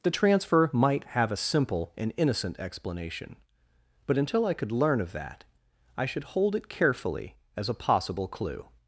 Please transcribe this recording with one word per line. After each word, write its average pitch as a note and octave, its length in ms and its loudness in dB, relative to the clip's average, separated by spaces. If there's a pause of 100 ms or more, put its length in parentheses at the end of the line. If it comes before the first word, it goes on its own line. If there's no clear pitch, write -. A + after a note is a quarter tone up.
The F3+ 80 2
transfer F3+ 600 4
might C#3 300 4
have A2+ 320 0
a G2 40 -2
simple G#2 600 0
and A2 200 -4
innocent A#2+ 400 0
explanation, F2 800 -8 (720)
but C3 100 2
until F3+ 280 2
I F#3+ 80 0
could A2 180 -4
learn B2+ 300 2
of F2 100 -4
that, C#2+ 320 -10 (540)
I C3 80 -2
should - 300 -8
hold G3 200 2
it - 140 -6
carefully F2+ 680 0 (200)
as G2+ 120 -4
a A#2 60 -2
possible F#2+ 540 0
clue. C#2 400 -8 (180)